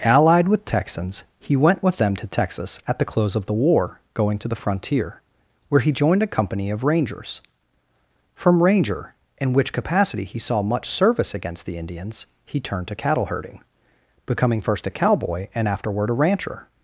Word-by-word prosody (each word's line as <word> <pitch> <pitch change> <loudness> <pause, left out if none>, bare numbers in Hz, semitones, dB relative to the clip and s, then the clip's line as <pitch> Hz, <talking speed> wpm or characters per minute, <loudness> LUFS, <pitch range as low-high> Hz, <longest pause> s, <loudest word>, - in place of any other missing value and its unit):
Allied 160 +9 +7
with 210 +1 +2
Texans 95 -2 -1
he 145 - 0
went 165 +7 +4
with 185 -1 +2
them 105 -3 +2
to 100 - -8
Texas 95 - -2
at - - -1
the - - +1
close 105 -3 -1
of 110 -4 -2
the 105 - -3
war, 150 +10 +2 0.2
going 105 -2 0
to 110 - -5
the 115 - -3
frontier, 100 -3 -3 0.5
where 140 -1 +5
he 150 - +2
joined 155 +9 +3
a - - +1
company 100 - -2
of 105 +3 -5
rangers. 150 -3 -1 0.9
From 175 -1 +4
ranger, 185 0 +2 0.2
in 135 -2 -1
which 135 +1 +2
capacity 170 - +2
he 100 +4 -9
saw 105 -1 0
much 120 +5 -2
service 215 - +3
against 85 -3 -6
the 85 -1 -6
Indians, 85 +6 -6 0.2
he 145 - -4
turned 100 -8 -5
to - - -7
cattle - - 0
herding, - - -8 0.7
becoming 115 -4 +1
first - - -2
a - - -2
cowboy 90 +4 0
and 115 -2 0
afterward 105 +2 -2
a - - +1
rancher. 165 +10 -1
115 Hz, 180 wpm, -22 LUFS, 100-155 Hz, 0.9 s, Allied